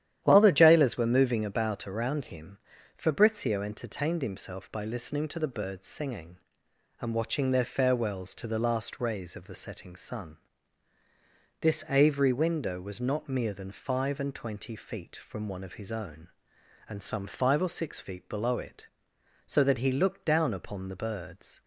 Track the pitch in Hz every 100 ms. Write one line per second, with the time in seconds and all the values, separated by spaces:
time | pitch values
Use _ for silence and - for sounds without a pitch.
0 | _ _ - 196 208 143 160 165 131 -
1 | 117 127 131 117 107 117 110 101 101 101
2 | 120 147 - 80 80 98 _ - - _
3 | 160 143 214 - 127 101 104 110 110 -
4 | 151 170 123 95 - 92 - 110 107 120
5 | - 147 151 165 151 113 95 95 - -
6 | 143 104 80 87 _ _ _ _ _ _
7 | 120 113 113 - 131 127 120 - 127 127
8 | 110 95 92 - 110 110 117 117 - -
9 | 120 104 87 101 90 90 - 98 92 90
10 | - 117 85 76 _ _ _ _ _ _
11 | _ _ _ _ _ _ 160 - - 139
12 | 151 139 135 123 165 160 107 90 95 104
13 | 123 147 - 131 113 98 95 - - 131
14 | 135 139 143 - 113 104 - 110 - 110
15 | 87 - - 107 107 92 92 - 98 113
16 | 92 78 80 _ _ _ _ _ - 101
17 | - 104 98 - 127 151 180 - 156 -
18 | - 92 _ 104 117 117 71 - - _
19 | _ _ _ _ - - 135 120 131 131
20 | 190 - - 156 151 95 - 98 95 92
21 | 113 101 85 95 - -